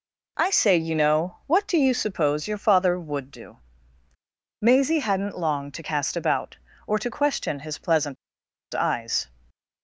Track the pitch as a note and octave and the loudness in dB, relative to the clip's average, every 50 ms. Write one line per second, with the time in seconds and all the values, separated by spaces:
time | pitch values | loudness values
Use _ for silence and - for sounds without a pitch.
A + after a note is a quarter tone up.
0 | _ _ _ _ _ _ _ - E4 G4 - - - G#3+ F#3 E3 D#3+ E3 D#3+ D#3 | _ _ _ _ _ _ _ -2 0 0 0 2 2 4 2 2 2 0 0 2
1 | D3+ D3+ D3+ D#3 E3+ F3+ - - _ - D4 G4 - - - D#4+ C4+ C4 B3 - | 4 4 4 2 0 -2 -8 -16 _ 0 0 0 2 2 2 2 4 2 2 0
2 | - G#3 - - D#3+ C#3+ D3 D3+ - G#3 G#3+ G#3 - A3+ G3+ F#3 F#3 F3+ F3+ F#3 | -4 -6 -2 0 0 0 0 0 -2 -4 -6 -2 2 4 4 4 4 2 0 0
3 | E3 D3+ D3 C#3+ C3 C#3 - B2 G#2+ F#2+ A#2 _ - - _ _ _ _ _ _ | -4 -4 -4 -4 -4 -6 -14 -14 -14 -14 -16 _ -20 -20 _ _ _ _ _ _
4 | _ _ _ _ _ _ _ _ _ _ _ _ G#3 A3+ B3+ C4+ C4+ C4 E4 D#4 | _ _ _ _ _ _ _ _ _ _ _ _ 4 4 4 4 4 2 0 -2
5 | A#3+ A3 G3 F#3+ G3 G3+ - - E3+ D#3 D3 C#3+ C#3 C#3+ - - D#3 - D#3+ D3 | 0 0 0 0 -2 -4 -4 -2 -2 0 0 -2 -4 -8 -10 -10 -8 -4 -4 -2
6 | C#3+ - - F3 D#3+ D#3+ C#3+ C3 A2+ - - - _ _ - - - - G#3 G#3 | -2 -2 -4 -2 0 0 0 0 -2 -8 -16 -20 _ _ -20 -20 -4 -2 -2 -2
7 | - B3 - - C#4+ D4 - - - F3+ D3 C#3 C#3+ D3+ D3+ - - - E3 D#3 | -2 -4 -2 0 0 0 0 -2 -4 -4 -6 -6 -6 -8 -10 -8 0 0 0 2
8 | - C#3+ C3+ _ _ _ _ _ _ _ _ _ _ _ - C#3+ E3+ E3 C3+ A#2+ | 0 -2 -8 _ _ _ _ _ _ _ _ _ _ _ -4 -2 0 0 -2 -4
9 | A2+ A#2 - - - - - _ _ _ _ _ _ _ _ _ | -4 -6 -6 -6 -6 -8 -18 _ _ _ _ _ _ _ _ _